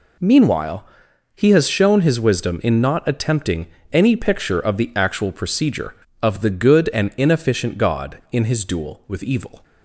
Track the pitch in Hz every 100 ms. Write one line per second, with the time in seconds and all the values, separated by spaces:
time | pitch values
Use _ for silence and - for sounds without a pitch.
0 | _ _ 180 277 151 82 78 90 - _
1 | _ _ _ _ 208 190 135 - 196 208
2 | 165 117 113 90 92 87 110 113 131 165
3 | - 143 - 156 - 82 85 _ _ 156
4 | 220 233 - 196 - 87 107 101 117 101
5 | 95 - 98 - 95 - 156 - 52 -
6 | _ _ 113 98 107 90 120 156 165 113
7 | 101 - 143 160 - 120 120 101 101 71
8 | 71 - _ 123 110 120 98 85 76 -
9 | - 98 - 127 - - _ _